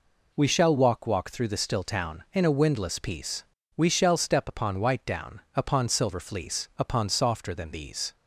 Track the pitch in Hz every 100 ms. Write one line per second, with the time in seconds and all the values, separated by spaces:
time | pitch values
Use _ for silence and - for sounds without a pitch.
0 | _ _ _ - 143 - 165 139 127 113
1 | - 98 - - 117 101 - 104 90 101
2 | 85 80 - 190 170 139 156 127 87 -
3 | - 82 - - _ _ _ - 170 -
4 | 180 170 - 151 - - 107 95 117 131
5 | - 90 104 104 _ - - 139 120 -
6 | 110 90 - 98 - - - - 139 123
7 | 101 - 123 110 - 87 80 80 69 -
8 | - _